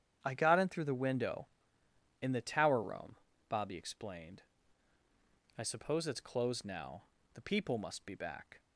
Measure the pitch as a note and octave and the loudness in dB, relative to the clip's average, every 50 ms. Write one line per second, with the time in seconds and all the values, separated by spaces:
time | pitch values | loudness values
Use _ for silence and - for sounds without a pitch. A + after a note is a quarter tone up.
0 | _ _ _ _ - C3+ C3 - D#3 D#3 E3+ F#3 F#3+ F3+ - F3+ D#3+ C#3+ C3+ B2 | _ _ _ _ -4 -4 0 4 6 8 8 8 6 2 0 -2 0 0 0 2
1 | C3 C3 C3 B2+ A#2 F#2+ - - - _ _ _ _ _ _ _ _ _ _ _ | 2 2 2 2 2 0 -2 -4 -8 _ _ _ _ _ _ _ _ _ _ _
2 | _ _ _ _ - C3 B2+ A#2+ - - - D3+ D#3 D3+ C3+ A#2+ G2+ F#2+ - G1+ | _ _ _ _ -2 0 0 0 -2 0 2 4 6 6 6 4 2 -2 -6 -8
3 | - - - - _ _ _ _ _ _ - G#2+ G#2 F#2+ F#2+ D#2+ - - - _ | -10 -14 -18 -20 _ _ _ _ _ _ -2 -2 0 -2 -6 -8 -8 -10 -10 _
4 | A#2 G#2 F#2 E2+ D#2+ D#2+ G2+ - - _ _ _ _ _ _ _ _ _ _ _ | -8 -8 -8 -8 -12 -14 -16 -18 -20 _ _ _ _ _ _ _ _ _ _ _
5 | _ _ _ _ _ _ _ _ _ _ _ - A2+ - - A#2+ - - D3 E3 | _ _ _ _ _ _ _ _ _ _ _ -6 -6 -6 -6 -6 -2 0 0 0
6 | D#3 D#3 B2+ - _ - - B2 A#2+ B2 B2 - - G2 F#2 E2+ D2 C2+ C#2+ - | 0 -2 -4 -6 _ -4 -2 0 0 0 0 -2 -4 -6 -6 -6 -6 -8 -10 -14
7 | - _ _ _ _ _ _ B2 - - G3 G#3+ G3+ - B2+ A2 F#2+ E2 - - | -16 _ _ _ _ _ _ -14 -4 -2 -2 0 0 0 -2 -2 -2 -6 -8 -8
8 | _ - F#2+ - F2 E2+ D2 - - _ - - _ _ _ | _ -10 -8 -6 -6 -6 -6 -10 -14 _ -20 -20 _ _ _